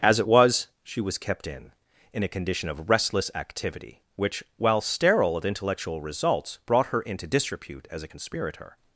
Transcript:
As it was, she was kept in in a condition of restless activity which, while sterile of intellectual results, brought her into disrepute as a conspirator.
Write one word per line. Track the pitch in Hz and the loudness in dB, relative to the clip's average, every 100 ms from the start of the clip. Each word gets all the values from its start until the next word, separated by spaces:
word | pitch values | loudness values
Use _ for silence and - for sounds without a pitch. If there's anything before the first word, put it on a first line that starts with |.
As | 107 110 | 6 4
it | 104 | 8
was, | 120 123 120 - _ | 8 8 4 -6 _
she | - - | -10 -4
was | 95 - | -4 -4
kept | - 95 - | -4 -6 -6
in | 69 62 _ _ _ _ | -12 -16 _ _ _ _
in | 110 | -6
a | 98 | -4
condition | 95 90 90 82 | -2 -2 -2 -4
of | 76 82 | -6 2
restless | 113 - 101 - | 2 4 -2 -2
activity | - 76 - 101 - - - _ - | -8 -10 -6 -8 -8 -14 -18 _ -2
which, | 98 - - _ | -2 -2 -12 _
while | 113 110 | 2 2
sterile | - - 170 220 90 82 | 0 2 2 4 2 0
of | |
intellectual | 95 98 98 95 - 80 | -4 -4 -4 -4 -4 -6
results, | 76 76 165 98 - - - | -8 -2 0 0 -4 -18 2
brought | 120 131 | 2 2
her | 117 | -2
into | - 95 82 | -4 -8 -2
disrepute | 139 - 90 - 69 - | 0 0 -8 -10 -16 -10
as | 82 | -10
a | |
conspirator. | 78 - - - 82 - 50 - _ | -10 -14 -10 -6 -6 -8 -18 -20 _